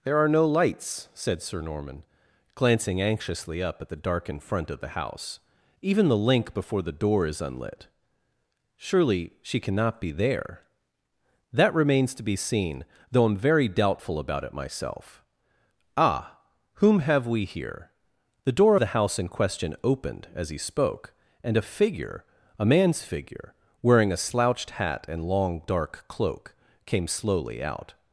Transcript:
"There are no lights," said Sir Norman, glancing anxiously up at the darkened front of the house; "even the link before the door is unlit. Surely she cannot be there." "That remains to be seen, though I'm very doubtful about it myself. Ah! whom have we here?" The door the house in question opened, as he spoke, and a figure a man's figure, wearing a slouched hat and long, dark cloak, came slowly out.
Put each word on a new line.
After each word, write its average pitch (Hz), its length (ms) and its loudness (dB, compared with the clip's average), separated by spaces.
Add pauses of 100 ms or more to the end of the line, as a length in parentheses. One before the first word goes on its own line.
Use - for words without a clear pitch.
"There 143 140 2
are 151 120 4
no 156 180 6
lights," - 640 -2
said 87 280 -4
Sir - 200 -8
Norman, 73 420 -8 (520)
glancing 113 460 2
anxiously 90 600 -4
up 87 200 -6
at 78 80 -14
the - 60 -8
darkened 78 460 -4
front 85 300 -4
of 67 100 -8
the - 80 -10
house; - 500 -8 (420)
"even 196 260 2
the 120 100 6
link 117 360 2
before 101 280 -4
the 82 100 -6
door 101 360 2
is 76 140 -4
unlit. 64 460 -8 (880)
Surely 113 580 0 (100)
she - 160 -4
cannot 110 420 -2
be 85 100 -4
there." 101 500 -4 (920)
"That 165 220 4
remains 139 400 4
to - 80 -12
be 104 120 0
seen, 90 480 -2 (280)
though 120 140 6
I'm 107 120 2
very 139 300 2
doubtful 95 520 0
about 71 240 -4
it 65 100 -10
myself. - 720 -10 (720)
Ah! 120 420 0 (380)
whom 208 240 6
have 143 280 0
we 113 180 0
here?" - 460 -10 (540)
The 135 60 2
door 202 280 6
the 107 160 0
house 104 240 2
in 90 80 -4
question - 560 -2
opened, 92 500 -2
as 82 160 -6
he 73 80 -8
spoke, - 560 -4 (300)
and 113 120 0
a 113 60 2
figure 82 640 -4 (320)
a 104 80 0
man's 170 380 4
figure, - 500 -10 (260)
wearing 113 320 6
a 85 60 0
slouched - 540 -2
hat 82 360 -4
and 82 180 -6
long, 90 420 0
dark 85 400 -2
cloak, - 480 -6 (280)
came 90 220 -2
slowly 71 560 -2
out. - 320 -8 (200)